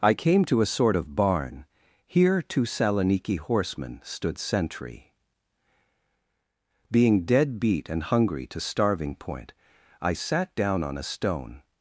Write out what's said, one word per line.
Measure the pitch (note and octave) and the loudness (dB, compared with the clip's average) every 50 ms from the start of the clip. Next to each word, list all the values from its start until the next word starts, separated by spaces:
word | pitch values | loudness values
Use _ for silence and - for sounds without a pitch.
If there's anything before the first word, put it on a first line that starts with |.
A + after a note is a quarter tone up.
| - | 4
I | G#2+ A2 | 2 2
came | - - E3 F3 G3 F#3 | 4 2 4 4 4 4
to | - C3+ A2+ | 4 4 2
a | G#2+ | 2
sort | - - - B2+ A2+ G2+ | 2 2 2 2 2 2
of | F2+ D2 D2+ C#2+ | 0 -2 -2 0
barn, | G#2+ G2+ G2 F#2 D#2+ C#2 B1+ C#2+ C#2 C#2 _ _ _ _ _ _ _ _ | 0 2 2 2 0 -2 -6 -10 -14 -18 _ _ _ _ _ _ _ _
here | _ - F3+ F3+ F3+ F#3+ F#3 | _ 2 4 4 4 2 -2
two | - _ - C3+ | -4 _ -2 -2
Saloniki | A#2+ - - - A#2+ G#2 G#2 G2+ F#2 F#2+ G2 F#2 _ - G2 D#2+ | -2 -2 -2 -2 0 0 2 2 2 2 2 0 _ -4 -4 -4
horsemen | - - A#2+ G#2+ F2+ - - - C2+ B1 B1 C2+ - | -2 -2 -2 -2 -2 -2 -6 -8 -10 -10 -12 -14 -14
stood | - - - - E2+ D#2 - | -14 -10 -4 -4 -4 -4 -6
sentry. | - - - G2+ F2 D#2 - - B1+ A#1+ A#1 - _ _ _ _ _ _ _ _ _ _ _ _ _ _ _ _ _ _ _ _ _ _ _ _ _ _ _ _ _ _ _ _ _ _ _ _ _ _ | -6 -2 -2 -2 -2 -2 -6 -10 -12 -12 -14 -16 _ _ _ _ _ _ _ _ _ _ _ _ _ _ _ _ _ _ _ _ _ _ _ _ _ _ _ _ _ _ _ _ _ _ _ _ _ _
Being | - A#2+ A#2+ A#2 G#2+ G2 E2+ | 4 6 6 6 6 4 4
dead | F2 B2 C3+ D3+ C#3+ B2 G#2 | 4 4 4 4 2 -2 -2
beat | A#2 A2 F#2+ D2+ - - | 0 0 0 0 -2 -4
and | D#2+ E2 E2 | -4 -4 -2
hungry | - B2 A#2 A#2 G2 E2 C#2 B1+ | 0 2 2 2 2 0 -6 -8
to | - - D#2+ | -8 -8 -8
starving | - - - - G#2+ G2+ G2+ E2+ D2+ C#2+ C2+ | -8 -6 -2 0 0 0 0 -2 -4 -6 -8
point, | _ - - D2 C2 G#1+ - _ _ _ _ _ _ _ _ _ _ | _ -10 -10 -10 -10 -10 -16 _ _ _ _ _ _ _ _ _ _
I | - F2+ F2 | -2 -2 -2
sat | - - - D#3 E3 F#3 - _ | -2 -4 -4 -2 -2 -4 -4 _
down | - G2+ G2+ F#2+ F#2 D2+ | -4 -2 0 0 -2 -2
on | C#2+ C#2 C#2+ | -4 -6 -8
a | D2 | -8
stone. | - - - - G2+ F2 D2 B1+ A1+ A#1+ C#2 _ _ _ _ | -10 -8 -4 -4 -2 -2 -4 -6 -10 -16 -18 _ _ _ _